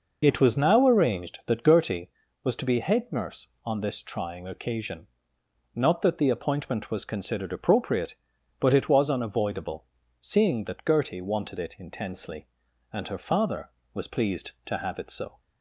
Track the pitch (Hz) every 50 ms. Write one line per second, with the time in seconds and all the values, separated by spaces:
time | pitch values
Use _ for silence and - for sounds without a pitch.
0 | _ _ _ _ - 147 - - 139 123 110 135 143 160 202 247 269 262 240 208
1 | 170 120 101 87 90 85 - - _ - 117 107 _ 151 160 170 160 - 92 87
2 | 87 _ _ _ _ _ _ _ _ 135 120 - 135 127 123 120 - - 208 240
3 | 233 - 165 120 92 76 - - - _ _ _ _ 120 110 104 101 101 - -
4 | - - - 107 90 85 87 90 90 95 90 _ - 120 117 113 104 - 85 80
5 | - _ _ _ _ _ _ _ _ _ _ _ _ _ _ 117 123 147 175 -
6 | - 185 - - 147 131 120 117 - - 143 147 - - 131 110 - - 113 101
7 | - - 110 101 95 - 117 98 98 85 90 - - - 190 247 - - 127 95
8 | 85 - - _ _ _ _ _ _ _ _ _ - 131 131 139 - - 147 135
9 | 143 139 139 127 120 107 - 120 107 104 98 95 - 85 78 82 _ _ _ _
10 | _ _ _ _ - - - 202 220 196 135 113 98 - - - _ - 156 156
11 | 139 - 107 92 90 95 107 107 104 - - 90 87 80 - - 90 85 - -
12 | 113 92 92 - - - 80 78 - _ _ _ _ _ _ _ _ _ - 104
13 | 90 - 101 90 - - 160 196 220 175 110 76 78 _ _ _ _ _ _ 104
14 | - - - - 117 101 92 80 - - _ _ _ - 110 - - 92 85 -
15 | 82 - - - 101 - _ _ _ _ _ _